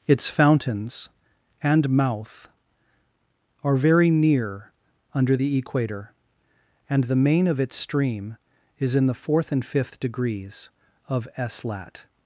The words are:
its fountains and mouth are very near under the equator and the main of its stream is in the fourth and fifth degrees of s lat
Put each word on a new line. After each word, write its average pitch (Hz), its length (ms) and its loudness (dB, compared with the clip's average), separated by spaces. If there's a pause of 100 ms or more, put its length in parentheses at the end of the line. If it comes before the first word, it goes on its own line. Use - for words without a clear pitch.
its 139 200 2
fountains 127 800 0 (520)
and 147 260 2
mouth 131 640 -2 (1120)
are 139 120 2
very 160 340 4
near 135 640 0 (420)
under 131 240 2
the 139 220 -2
equator 110 560 -6 (720)
and 139 160 0
the 127 140 0
main 156 300 2
of 143 120 0
its 131 160 -4
stream 110 640 -4 (400)
is 131 180 -2
in 135 120 4
the 123 60 0
fourth 156 380 -2
and 131 120 -2
fifth - 380 -4
degrees 113 680 -6 (400)
of 123 260 -4
s 123 300 -6
lat 101 400 -10 (200)